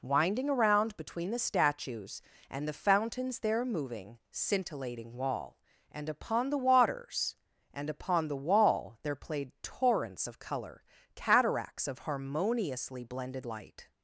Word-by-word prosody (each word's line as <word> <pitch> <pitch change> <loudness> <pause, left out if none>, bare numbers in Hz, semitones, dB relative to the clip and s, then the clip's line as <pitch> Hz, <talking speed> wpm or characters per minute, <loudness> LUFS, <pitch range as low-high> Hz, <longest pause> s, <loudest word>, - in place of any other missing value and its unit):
Winding 175 - +2
around 215 -4 +4
between 170 +2 -6
the 240 +3 -2
statues 140 - 0 0.3
and 140 +2 -5
the 150 - -2
fountains 230 - +2
there 220 +2 +1
moving, 120 - -5
scintillating 130 - -3
wall, 130 +1 -4 0.3
and 150 +1 -7
upon 225 - -1
the 290 - +1
waters 260 - +4 0.4
and 140 +1 -6
upon 160 +2 0
the 145 -2 -3
wall 175 - +3
there 145 -1 -2
played 140 -3 -6
torrents 215 - +1
of - - -12
color, - - -7 0.3
cataracts - - +3
of 135 -2 -6
harmoniously 140 - -2
blended 130 +2 -7
light. 110 -4 -10
150 Hz, 130 wpm, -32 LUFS, 130-220 Hz, 0.4 s, around